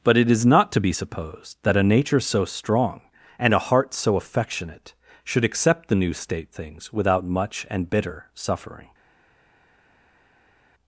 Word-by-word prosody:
But 120 0 +5
it 120 0 +5
is 115 0 +3
not 135 +11 +6
to - - +1
be 95 -4 0
supposed 80 -1 -9
that 100 - +2
a 100 - +5
nature 130 +8 +3
so 110 -4 0
strong 85 - -2 0.4
and - - +4
a - - +5
heart - - +1
so - - +1
affectionate - - -6 0.3
should 125 - 0
accept 165 +8 +1
the 110 - +2
new 95 -4 +1
state 80 -2 -8
things 80 +3 -14
without 95 -4 +1
much 95 +4 -4
and 90 -4 -4
bitter 105 +2 -3
suffering. - - -7
105 Hz, 155 wpm, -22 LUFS, 90-120 Hz, 0.4 s, not